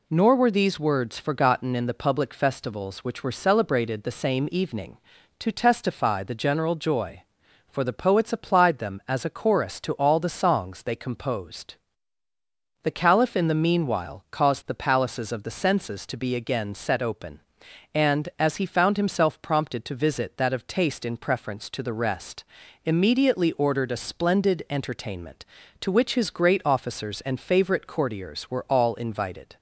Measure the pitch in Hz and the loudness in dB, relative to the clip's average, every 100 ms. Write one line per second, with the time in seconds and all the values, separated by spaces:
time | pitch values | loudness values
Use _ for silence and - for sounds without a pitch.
0 | _ 160 214 262 254 202 196 180 151 143 | _ 4 6 6 4 4 2 2 0 0
1 | 117 - - 139 135 123 127 123 120 120 | -2 -4 -6 2 4 4 0 -2 -2 -2
2 | 147 135 135 - 139 - 123 104 98 - | 0 0 -2 0 -2 0 -8 -6 -8 -6
3 | 127 - 131 - 190 214 190 131 117 110 | -8 -6 -8 -2 2 2 2 0 0 -4
4 | 123 - 143 131 143 180 185 113 90 120 | -6 -4 -2 0 0 -2 -2 -4 -10 -16
5 | _ - _ _ 226 - 240 233 190 - | _ -20 _ _ -6 2 2 4 -2 0
6 | 120 98 98 117 143 151 160 170 156 135 | 0 0 -4 -4 -2 0 -2 -2 -2 -2
7 | 92 92 _ _ _ _ _ - 123 - | -4 -10 _ _ _ _ _ -4 -4 0
8 | 185 202 226 226 - 185 175 135 107 98 | 2 2 2 -6 2 4 4 2 -6 -8
9 | - 131 165 - 220 190 98 - - 147 | -4 -4 -4 -2 2 2 0 -6 -6 0
10 | 143 160 165 - 185 131 92 90 - 117 | 2 2 0 0 2 2 -2 -8 -6 -6
11 | 131 117 139 113 90 - - - _ _ | -6 -6 -4 -4 -6 -16 -18 -20 _ _
12 | _ _ _ _ _ _ _ _ 160 - | _ _ _ _ _ _ _ _ -6 2
13 | 175 196 247 196 165 156 165 175 147 101 | 4 4 4 2 2 2 2 2 0 -2
14 | 85 - _ - 143 139 - 123 - 131 | -4 -12 _ 2 2 2 -6 -4 2 2
15 | 131 - 110 113 110 - 190 196 - 101 | 2 -4 -6 -6 -8 -2 0 0 -2 -12
16 | - 123 127 123 117 123 101 101 - 127 | -10 -6 -2 -2 -2 -4 -4 -6 -2 0
17 | 117 107 82 76 _ _ - - _ 151 | -2 -4 -10 -14 _ _ -20 -20 _ 0
18 | 151 143 151 - 156 - 185 180 185 202 | 2 2 -2 0 0 0 -2 2 2 2
19 | 202 - 160 - - 156 147 117 - 131 | -2 2 0 0 0 0 0 -6 -8 0
20 | 151 135 104 - 127 127 - - 165 - | 0 0 -6 -2 -2 -2 -4 -2 -2 -2
21 | 120 117 - 127 - 104 - - 123 110 | -6 -6 -2 -2 -4 -10 -10 -8 -6 -2
22 | 113 92 - - _ - - _ - 165 | -2 -2 -8 -18 _ -20 -20 _ 0 2
23 | 202 247 269 180 170 - 143 135 127 120 | 4 4 2 2 0 2 0 2 -2 -4
24 | - - 170 196 196 170 - 143 - 123 | -8 -2 2 4 2 -2 -4 -6 -4 -8
25 | - 92 82 - - - - _ - 190 | -8 -8 -10 -16 -20 -20 -20 _ 0 2
26 | - 247 202 - 175 196 147 131 - - | 2 -2 -2 2 2 4 2 0 0 -6
27 | 107 101 135 127 - 185 190 190 - - | -8 -6 -4 -6 2 2 2 -2 -2 -4
28 | 135 104 87 73 - 127 - 131 120 110 | -2 -4 -8 -12 -6 -8 2 4 4 0
29 | 117 107 95 - 67 - | -6 -4 -6 -6 -18 -20